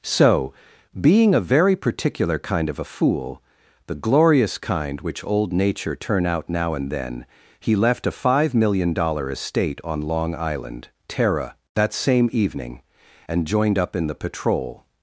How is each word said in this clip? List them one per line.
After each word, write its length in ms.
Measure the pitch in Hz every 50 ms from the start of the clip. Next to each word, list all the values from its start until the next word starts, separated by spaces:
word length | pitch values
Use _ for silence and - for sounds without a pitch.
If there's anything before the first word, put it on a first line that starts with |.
| -
So, 500 | - - - 156 123 95 76 65 67 - - - - - _ _ _ _ 98
being 340 | 87 143 190 226 226 214 170
a 80 | 120
very 340 | 92 80 127 147 180 196 190
particular 640 | 190 - 120 - - - 151 - - 104 85 82 76
kind 300 | - - 101 85 80 76
of 100 | 73 82
a 40 | 78
fool, 580 | - - - 165 139 92 69 65 65 65 - _ _ _ _ _ _ _ _ _
the 80 | - 80
glorious 640 | 76 73 113 127 147 160 165 156 135 110 95 -
kind 440 | - - - 98 80 76 71 69 69
which 220 | 76 85 76 - -
old 300 | - 104 104 107 90 90
Nature 420 | 90 98 101 95 - - 82 73
turn 300 | - - - 107 95 90
out 240 | 87 85 82 - -
now 240 | 85 85 85 85 80
and 180 | 71 69 69
then, 340 | 73 69 64 62 60 60 62 _ _ _ _ _ _ _
he 160 | - 110 110
left 320 | 98 110 120 123 - -
a 40 | 98
five 420 | - - - 127 127 139 156 151 117
million 400 | 117 110 104 101 95 90 87 82
dollar 360 | 95 85 82 78 76 69 67
estate 500 | 69 - - - - 120 98 78 71 - -
on 180 | 82 80 78
Long 320 | 76 76 82 80 82 82 82
Island, 560 | 76 82 80 76 69 60 60 58 60 - - _ _ _
Terra, 480 | - - - 120 107 85 73 67 60 - _ _ _ _
that 180 | 107 107 104 -
same 360 | - - 143 127 123 120 117
evening, 500 | - 117 104 82 73 71 62 62 62 - _ _ _ _ _ _ _ _ _
and 200 | - 85 87 82
joined 320 | 76 104 107 107 107 101 95
up 180 | 90 - -
in 100 | 92 82
the 80 | 76 76
Patrol. 720 | _ - 87 - - - 120 101 76 65 62 62 - _ _ _ _